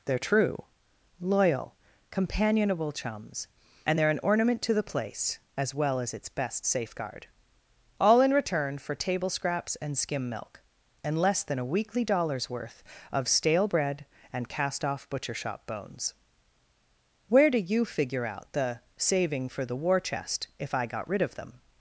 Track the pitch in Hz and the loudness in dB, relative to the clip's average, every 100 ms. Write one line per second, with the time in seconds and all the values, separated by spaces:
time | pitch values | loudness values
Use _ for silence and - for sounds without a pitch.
0 | - 127 - 214 175 - - _ _ _ | 0 -2 4 4 4 0 -12 _ _ _
1 | _ _ 175 196 190 127 113 _ _ _ | _ _ 0 4 4 2 -4 _ _ _
2 | _ - 185 - 214 220 208 175 156 147 | _ -4 -2 2 2 2 2 0 -2 -4
3 | 123 107 113 - - _ _ _ - 160 | -8 -8 -10 -12 -12 _ _ _ 0 4
4 | 156 156 - 214 226 240 - 214 - 139 | 4 2 4 4 4 2 2 0 0 -4
5 | 110 - - - _ - 135 135 143 131 | -4 -6 -6 -6 _ -4 -4 0 0 0
6 | 120 107 - - 123 - - 131 113 - | -2 -8 -8 -6 -4 -4 -2 -2 -4 -8
7 | 107 - - _ _ _ _ _ _ _ | -8 -10 -18 _ _ _ _ _ _ _
8 | 202 240 269 277 277 170 139 139 - 143 | 6 8 8 4 2 -2 -2 -4 -6 -4
9 | - 185 190 - 175 175 - - 151 139 | -2 0 -2 -2 -2 -2 -4 -6 -4 -4
10 | - 139 123 110 - - _ _ _ _ | -2 -2 -2 -6 -10 -20 _ _ _ _
11 | 151 160 185 196 - 135 123 180 220 247 | -2 2 2 0 -2 -4 0 -2 0 -2
12 | 226 190 165 131 - 123 113 - - - | 0 2 0 -2 -4 -6 -8 -14 -20 -20
13 | - 135 127 - 156 165 202 170 143 143 | -4 -2 0 2 4 4 4 2 0 -4
14 | - _ - 127 120 - 143 - 143 139 | -12 _ -8 -6 -6 -2 -2 -2 -4 -4
15 | - 139 - 113 113 - - 107 92 - | -6 -6 -6 -6 -8 -8 -10 -10 -10 -8
16 | - - _ _ _ _ _ _ _ _ | -8 -8 _ _ _ _ _ _ _ _
17 | _ _ _ 247 302 247 170 226 233 - | _ _ _ 6 6 4 2 0 0 -2
18 | 135 131 117 95 - 151 127 120 _ - | -2 -2 -4 -8 -6 -2 -2 -4 _ -6
19 | - 190 175 139 127 - 123 127 165 185 | 0 2 0 -2 -4 -6 -4 -2 0 0
20 | - 101 - - - _ 143 131 120 113 | 0 -6 -6 -8 -8 _ -4 -2 -2 -4
21 | - 196 143 - - 123 _ _ | -4 -2 -2 -4 -14 -16 _ _